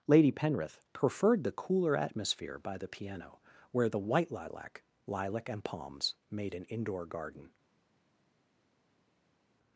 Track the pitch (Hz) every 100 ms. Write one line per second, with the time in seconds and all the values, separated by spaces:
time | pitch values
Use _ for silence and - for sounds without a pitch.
0 | - 151 147 127 151 120 78 - _ -
1 | - - 262 233 113 - - 190 170 143
2 | 151 110 98 - 69 69 104 95 95 -
3 | 98 95 82 - - - - 123 117 107
4 | 101 147 170 107 80 78 78 - _ _
5 | - 98 98 110 120 104 - 87 69 69
6 | - - _ 104 101 90 90 113 107 92
7 | 85 82 76 71 71 _ _ _ _ _
8 | _ _ _ _ _ _ _ _ _ _
9 | _ _ _ _ _ _ _